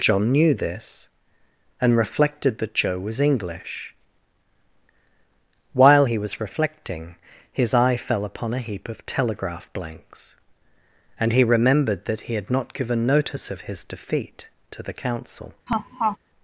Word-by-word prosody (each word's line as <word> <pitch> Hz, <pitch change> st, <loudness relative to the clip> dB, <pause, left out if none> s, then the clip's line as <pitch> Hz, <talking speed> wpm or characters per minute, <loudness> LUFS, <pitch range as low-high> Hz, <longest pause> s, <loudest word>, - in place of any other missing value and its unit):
John 105 Hz, +2 st, +4 dB
knew 150 Hz, +2 st, +5 dB
this, -, -, -7 dB, 0.7 s
and 120 Hz, -1 st, +4 dB
reflected 140 Hz, +3 st, +1 dB
that 110 Hz, -1 st, -5 dB
Joe 90 Hz, -, +1 dB
was 110 Hz, +7 st, -4 dB
English. 110 Hz, -13 st, -2 dB, 1.8 s
While 140 Hz, +2 st, +9 dB
he 115 Hz, -4 st, 0 dB
was 105 Hz, 0 st, -5 dB
reflecting 105 Hz, -, -4 dB, 0.4 s
his 120 Hz, -1 st, +1 dB
eye 125 Hz, 0 st, +5 dB
fell 115 Hz, -4 st, -2 dB
upon 115 Hz, +3 st, -5 dB
a 130 Hz, -, -2 dB
heap 105 Hz, -1 st, -8 dB
of 115 Hz, -, -10 dB
telegraph 95 Hz, -9 st, -3 dB
blanks, 80 Hz, -5 st, -11 dB, 0.8 s
and 115 Hz, 0 st, +1 dB
he 130 Hz, 0 st, +7 dB
remembered 120 Hz, -, +3 dB
that 110 Hz, -1 st, -3 dB
he 115 Hz, -, -4 dB
had 105 Hz, +1 st, -5 dB
not 130 Hz, 0 st, -1 dB
given 120 Hz, -3 st, -1 dB
notice 145 Hz, +3 st, +1 dB
of -, -, -8 dB
his -, -, -7 dB
defeat -, -, -6 dB, 0.2 s
to -, -, -10 dB
the -, -, -8 dB
council. 120 Hz, -2 st, -7 dB
115 Hz, 135 wpm, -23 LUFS, 105-130 Hz, 1.8 s, While